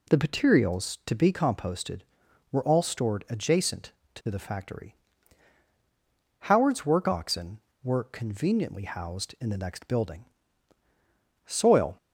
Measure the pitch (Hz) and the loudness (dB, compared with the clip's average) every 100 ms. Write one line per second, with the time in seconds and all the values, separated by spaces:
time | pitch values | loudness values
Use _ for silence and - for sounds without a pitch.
0 | _ 151 156 - 285 170 95 90 - - | _ 2 2 2 6 6 4 -2 -6 -12
1 | - 113 175 185 147 107 92 87 - 90 | -6 2 2 4 -2 0 -6 -6 -8 -10
2 | _ _ _ _ _ 139 135 160 - - | _ _ _ _ _ -4 2 2 2 -2
3 | 120 104 - 113 - 170 - - - _ | -2 -2 -6 -6 0 0 0 -6 -14 _
4 | _ - - 98 - 101 - - - _ | _ -10 -8 -8 -6 -8 -8 -14 -16 _
5 | _ _ _ _ _ _ _ _ _ _ | _ _ _ _ _ _ _ _ _ _
6 | _ _ _ _ - 214 277 254 143 165 | _ _ _ _ 2 4 4 0 0 2
7 | - 87 - - 87 107 _ _ 127 127 | 2 -4 -4 -8 -8 -14 _ _ -2 -2
8 | 117 - 113 101 165 226 165 - - 92 | -4 -8 -8 -2 0 0 -2 -6 -10 -8
9 | 85 90 - - 117 98 92 - - 123 | -8 -8 -10 -8 -6 -4 -6 -10 -4 -2
10 | 101 80 - _ _ _ _ _ _ _ | -2 -8 -18 _ _ _ _ _ _ _
11 | _ _ _ _ _ - 226 175 78 95 | _ _ _ _ _ 2 6 6 4 -6
12 | _ | _